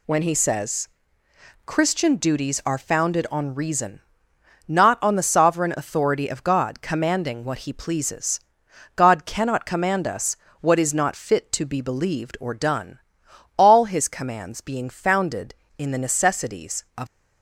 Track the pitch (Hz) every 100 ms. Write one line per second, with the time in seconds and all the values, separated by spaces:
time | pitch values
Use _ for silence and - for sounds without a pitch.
0 | - 156 170 151 - 107 104 - - _
1 | _ _ _ _ - _ - - 311 -
2 | 240 233 165 151 139 139 - 135 - 160
3 | 170 170 160 151 143 131 160 151 107 104
4 | _ _ _ _ _ _ - 165 208 240
5 | 208 196 - 180 160 170 175 156 - 160
6 | 143 139 143 131 - 185 113 - - 160
7 | 160 185 160 117 123 127 - - - 165
8 | 135 - - - _ _ _ - - -
9 | 180 170 - - 226 220 - 175 180 196
10 | 139 95 - - _ _ 156 165 156 151
11 | 143 - - 220 _ - 147 135 131 127
12 | 185 139 117 - 123 117 151 135 90 -
13 | _ _ _ - _ - 202 226 226 180
14 | - - 131 113 92 117 - 131 127 -
15 | 190 196 180 110 90 - _ - 143 131
16 | 127 - 185 - 123 95 78 - _ -
17 | 123 _ _ _